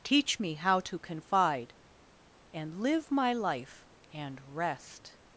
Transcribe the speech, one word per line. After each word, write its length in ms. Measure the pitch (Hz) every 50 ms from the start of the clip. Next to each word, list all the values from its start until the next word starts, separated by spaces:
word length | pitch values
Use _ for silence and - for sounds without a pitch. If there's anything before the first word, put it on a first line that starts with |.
| _
Teach 360 | - 269 285 285 - - -
me 160 | 214 165 156
how 240 | 151 170 190 190 185
to 180 | 190 - 196
confide, 760 | 170 - - 170 156 - - 196 190 185 165 147 127 117 - - - - - - - - - - - - - - - - -
and 280 | - 160 156 156 160 185
live 320 | 220 269 311 330 311 -
my 240 | 277 277 262 247 240
life, 520 | 240 208 180 147 123 127 - - - - - - - - -
and 280 | - 151 147 139 135 131 135
rest. 720 | 135 139 160 170 165 143 - - - - - - - - - - - -